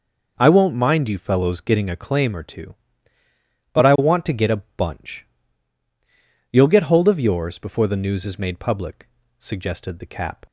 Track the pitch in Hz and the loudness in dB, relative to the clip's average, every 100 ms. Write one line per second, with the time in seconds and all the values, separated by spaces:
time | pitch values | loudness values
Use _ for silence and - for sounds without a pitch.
0 | _ _ _ _ 127 190 190 120 123 156 | _ _ _ _ 4 6 4 0 0 0
1 | 120 98 - 95 90 87 - 107 98 87 | -2 -6 -2 -2 -2 -4 0 0 0 -8
2 | - 139 131 90 80 - - - _ _ | -4 -2 -2 -6 -12 -16 -16 -18 _ _
3 | _ _ _ _ _ _ _ - 131 143 | _ _ _ _ _ _ _ 2 4 4
4 | 143 175 165 117 107 107 _ - 87 69 | 4 0 -2 -2 -2 -2 _ -6 -6 -6
5 | - - _ _ _ _ _ _ _ _ | -18 -20 _ _ _ _ _ _ _ _
6 | _ _ _ _ _ 123 143 202 143 170 | _ _ _ _ _ 2 6 4 4 4
7 | 180 180 113 87 82 - 101 - 104 98 | 4 2 0 -2 -6 -10 -10 -2 -2 0
8 | 98 98 101 95 92 90 - 101 85 - | -2 -4 -6 -6 -8 -6 -6 -4 -6 -12
9 | _ _ _ _ - 98 92 87 - 87 | _ _ _ _ -10 -8 -6 -8 -10 -12
10 | - - - - - | -14 -8 -8 -10 -20